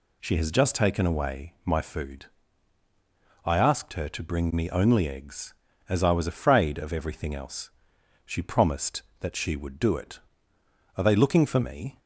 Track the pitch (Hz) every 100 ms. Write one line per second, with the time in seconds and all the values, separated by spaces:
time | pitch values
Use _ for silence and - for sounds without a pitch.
0 | _ _ - 85 80 120 139 - 104 92
1 | 90 78 69 67 76 _ - 80 - 82
2 | 69 67 - _ _ _ _ _ _ _
3 | _ _ _ _ 85 85 123 147 - -
4 | 73 - 82 85 82 82 82 92 107 117
5 | 78 67 71 - - _ _ _ - 92
6 | 90 87 80 - - 127 78 73 78 80
7 | 76 - 78 69 67 - - _ _ _
8 | _ _ - - 85 - 90 71 - -
9 | _ _ 87 - - 73 71 69 117 76
10 | - - _ _ _ _ _ _ _ -
11 | 98 104 135 170 147 131 123 73 117 -